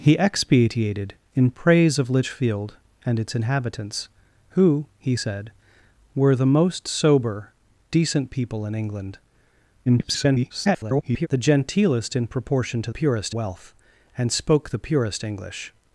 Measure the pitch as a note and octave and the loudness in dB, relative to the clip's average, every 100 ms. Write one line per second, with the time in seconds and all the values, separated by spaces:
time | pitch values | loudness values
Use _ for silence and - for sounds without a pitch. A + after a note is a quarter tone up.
0 | - D3+ G3+ - - C3 A#2 A#2+ G#2+ G2+ | 4 4 2 -2 2 4 4 0 -4 -6
1 | G2+ - _ - B2+ - E3+ E3+ E3 C#3 | -10 -14 _ 2 2 2 4 4 4 2
2 | B2+ C3 B2+ - A#2+ G#2 G#2 - _ _ | 0 0 -2 -4 -4 -4 -8 -14 _ _
3 | - A2+ A2 A#2+ A2+ C#3 A#2+ - G#2 - | -4 -4 -4 -4 -2 -2 -4 -8 -10 -10
4 | - _ _ _ _ F3+ F#3+ D3 D3+ _ | -12 _ _ _ _ 2 4 4 -4 _
5 | C3 B2 A2+ G2+ G#2+ _ _ _ _ _ | -4 -2 -4 -8 -12 _ _ _ _ _
6 | _ C3+ C#3 B2+ C3 D3 F3+ - - - | _ 2 2 4 4 4 2 -2 -8 0
7 | D#3 C#3+ A#2 G#2 G#2 _ _ _ _ D#3+ | 4 4 2 -8 -14 _ _ _ _ 0
8 | D#3+ D3+ B2+ - A#2+ A2+ G#2+ A2 G#2+ G#2 | 0 -2 -4 -6 -6 -6 -6 -6 -6 -8
9 | G2 - _ _ _ _ _ _ B2 B2 | -12 -14 _ _ _ _ _ _ 2 2
10 | - - C#3+ C3 B2+ - G3+ F#3 G#2+ C3+ | 2 0 2 2 -2 -2 -2 -2 -2 -2
11 | - A#2+ E3+ C3 A#2 C#3+ C3+ G3+ G#3 A#2+ | -2 -4 -2 0 2 2 2 0 2 0
12 | - B2+ A#2 B2+ - C3+ A#2+ A#2 A2 A2 | -2 -4 -4 -6 -2 -2 -2 -4 -6 -2
13 | D#3 A#2 - A2+ G#2+ F#2 - _ _ _ | -2 -2 -4 -6 -6 -8 -16 _ _ _
14 | _ - A#2+ - - D3+ - A2+ - D#3 | _ -4 -2 -2 2 0 0 -10 -2 -2
15 | A2+ - A2 G2+ F#2 - - _ _ | -2 -6 -8 -8 -10 -14 -16 _ _